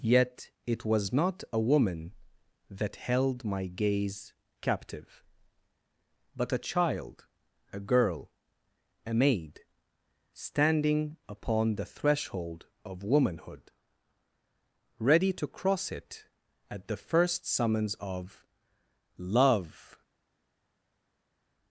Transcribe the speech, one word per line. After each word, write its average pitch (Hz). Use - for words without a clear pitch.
Yet 123
it 113
was 107
not 175
a 113
woman 107
that 101
held 127
my 98
gaze 101
captive, -
but 123
a 123
child 104
a 101
girl 101
a 113
maid 113
standing 151
upon 110
the 98
threshold 90
of 95
womanhood, 95
ready 165
to 160
cross -
it -
at 104
the 104
first -
summons 110
of 92
Love! 101